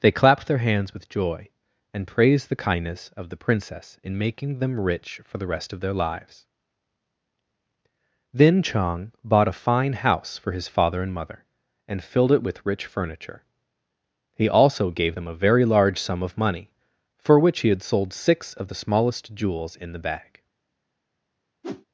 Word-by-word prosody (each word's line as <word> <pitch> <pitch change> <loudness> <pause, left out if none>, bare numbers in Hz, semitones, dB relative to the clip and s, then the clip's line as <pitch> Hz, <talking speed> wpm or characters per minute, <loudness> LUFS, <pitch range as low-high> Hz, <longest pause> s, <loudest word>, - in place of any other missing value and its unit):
They - - +7
clapped 135 +1 +5
their 150 - +1
hands 105 -5 -1
with 90 -7 -16
joy, 90 -5 -4 0.5
and 100 -3 -7
praised 130 +6 +3
the 135 - -5
kindness 85 0 -3
of 90 -4 -12
the - - -11
princess 110 -4 -4
in 95 +1 -8
making 125 +6 -4
them 130 -3 -2
rich 90 -3 -4
for - - -11
the - - -7
rest - - -6
of 95 - -12
their 95 +1 -3
lives. 80 -3 -6 1.9
Then 160 +8 +6
Chang 95 - -3
bought 105 -2 +4
a 95 - -6
fine 130 +3 +1
house 110 - -1
for - - -6
his 90 -2 -7
father 90 +2 0
and 95 0 -5
mother, 80 -4 -10 0.4
and 95 -3 -7
filled 125 - +2
it 145 - +4
with - - -7
rich 100 -1 -4
furniture. 85 -6 -9 0.9
He 110 - +2
also 110 -5 +5
gave 85 -1 -2
them 85 0 -10
a 85 +2 -12
very 120 +5 +6
large 100 -5 +4
sum 90 -1 -4
of 90 0 -6
money, 105 -6 -2 0.5
for 150 -1 +6
which 175 +3 +3
he 115 - +3
had 95 -2 0
sold 95 -1 -2
six 170 +7 0
of 95 - -10
the 95 - -12
smallest 110 +3 -1
jewels 90 -5 -5
in 85 -1 -13
the 85 - -11
bag. - - -8
100 Hz, 170 wpm, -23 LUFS, 90-120 Hz, 1.9 s, They